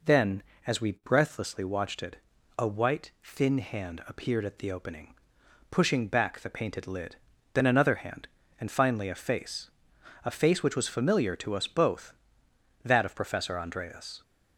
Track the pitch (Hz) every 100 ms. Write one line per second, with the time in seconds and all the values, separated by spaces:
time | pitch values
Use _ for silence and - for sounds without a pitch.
0 | - 147 104 98 - _ - 110 110 98
1 | - 131 151 - 101 - 95 101 98 -
2 | 87 - _ _ _ - 113 104 120 151
3 | - _ - - 135 135 - 107 90 82
4 | - - - 117 101 - 101 90 - 76
5 | - - _ _ _ - _ - 170 135
6 | 104 120 101 - - - 110 95 95 92
7 | 82 - _ _ _ 135 131 127 147 113
8 | 92 - - _ _ _ 110 - 131 113
9 | 98 87 - 113 - - - _ _ _
10 | - - 123 - 151 175 143 - - -
11 | 139 208 104 85 - 98 - - 147 87
12 | - _ _ _ _ _ _ _ 120 123
13 | 98 - 101 101 - 87 85 92 87 80
14 | - - _ _ _